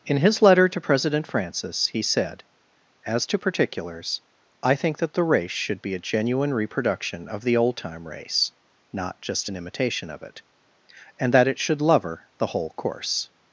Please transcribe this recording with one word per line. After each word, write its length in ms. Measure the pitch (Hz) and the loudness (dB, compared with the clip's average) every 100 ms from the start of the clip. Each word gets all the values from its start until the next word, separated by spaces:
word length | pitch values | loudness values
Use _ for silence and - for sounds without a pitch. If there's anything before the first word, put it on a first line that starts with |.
In 120 | - 143 | 0 4
his 240 | 175 220 | 4 6
letter 260 | 208 185 185 | 8 8 6
to 140 | 175 | 2
President 460 | - 139 160 147 151 | 2 2 2 0 0
Francis 600 | 123 87 - 90 - - | -2 -2 -6 -8 -4 -2
he 140 | 110 | -2
said: 420 | 104 120 90 - - _ _ _ _ _ | 0 0 -2 -6 -20 _ _ _ _ _
As 220 | - 117 - | -4 -2 -2
to 100 | 202 | -2
particulars, 840 | 196 - 135 - 85 82 - - _ _ _ _ | -2 0 0 0 -8 -10 -8 -8 _ _ _ _
I 120 | 131 | 2
think 220 | 143 170 151 | 2 0 -2
that 160 | 160 | -2
the 100 | - | 0
race 280 | 170 123 87 | 2 2 0
should 300 | - - 95 | -6 -4 -4
be 120 | 101 | -4
a 60 | 92 | -6
genuine 540 | - 110 113 127 143 | -2 -2 0 0 0
reproduction 760 | 127 107 - 117 92 - 85 85 | -2 -2 0 0 -2 -6 -8 -10
of 140 | 104 | -4
the 140 | 120 117 | 2 4
old 200 | 117 120 | 2 0
time 300 | 85 82 82 | -10 -10 -12
race, 440 | 73 - - - _ _ _ _ | -12 -6 -2 -2 _ _ _ _
not 300 | 98 90 - | -6 -6 -6
just 300 | - 95 - | -6 -6 -6
an 80 | 92 | -8
imitation 520 | 87 - 127 - 85 | -8 -4 -2 -2 -8
of 140 | 73 | -12
it, 180 | 53 - _ _ _ _ _ - - - | -14 -18 _ _ _ _ _ -20 -20 -2
and 140 | 123 | 4
that 160 | 127 127 | 6 6
it 100 | 123 | 2
should 220 | - 147 | -2 0
lover 480 | 151 147 85 82 _ _ | 4 4 2 -10 _ _
the 100 | - | -2
whole 240 | 98 80 | -2 -4
course. 580 | - - - - - - _ _ | -4 -6 -6 -6 -6 -6 _ _